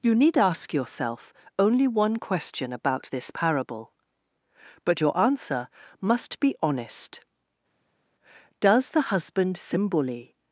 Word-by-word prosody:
You 230 -2 +4
need 300 +8 +5
ask 185 - +2
yourself 120 -4 -4 0.3
only 240 +7 +5
one 220 -2 +2
question 165 - -3
about 130 +1 -2
this 130 -2 -4
parable, 130 -9 -2 0.9
but 175 -3 +1
your 150 +1 +2
answer 185 - +1 0.3
must 230 +4 0
be 280 -1 +2
honest: 130 -7 -3 1.4
"Does 225 +6 +5
the 305 -7 +1
husband 185 0 0
symboli 155 -13 -2
180 Hz, 115 wpm, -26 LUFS, -, 1.4 s, need